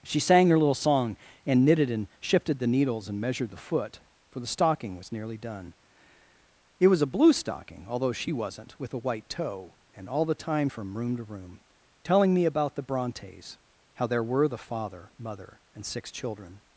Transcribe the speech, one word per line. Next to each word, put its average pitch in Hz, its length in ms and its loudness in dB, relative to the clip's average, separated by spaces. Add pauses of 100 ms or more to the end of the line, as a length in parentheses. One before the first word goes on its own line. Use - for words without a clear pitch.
She - 160 -2
sang 180 300 8
her 165 80 6
little 147 180 4
song 131 400 2 (300)
and 131 200 6
knitted 151 260 4
and 107 160 -4 (120)
shifted 160 400 0
the 123 80 -2
needles 120 400 0
and 101 140 -6
measured 120 300 -4
the 104 60 -14
foot, - 420 -6 (320)
for - 80 -10
the 120 80 -10
stocking 151 480 0
was 90 160 -14
nearly 110 260 -8
done. 104 360 -12 (1040)
It 180 80 6
was 185 140 6
a 147 60 2
blue 247 260 6
stocking - 540 -8
(although 123 260 -2
she - 200 -6
wasn't) 110 460 -8
with 135 160 -8
a 120 60 -6
white 117 280 -6
toe; 98 460 -8 (180)
and 101 160 -14
all 143 160 0
the 160 80 -2
time 151 360 -2
from 104 300 -6
room 120 200 -4
to 117 80 -10
room 95 340 -16 (460)
telling 190 300 4
me 180 100 4
about 147 320 0
the 143 60 -6
Brontes 123 760 -6 (360)
how 123 120 -2
there 117 160 0
were 131 260 0
the 123 80 -4
father, 101 600 -10
mother 107 400 -12 (160)
and 107 100 -14
six - 260 -10
children. 101 500 -10 (160)